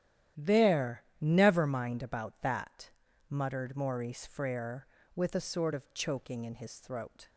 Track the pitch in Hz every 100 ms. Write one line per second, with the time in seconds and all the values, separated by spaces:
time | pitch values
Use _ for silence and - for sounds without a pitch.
0 | _ _ _ - 151 214 220 156 123 120
1 | _ _ 151 170 202 170 151 131 120 120
2 | 113 120 110 _ 135 117 - - - _
3 | _ _ _ 143 135 131 127 135 139 123
4 | 120 123 - - 135 123 117 123 - _
5 | _ - 180 185 - 175 160 147 _ -
6 | - 135 - 175 165 - 113 - - 123
7 | 107 _ -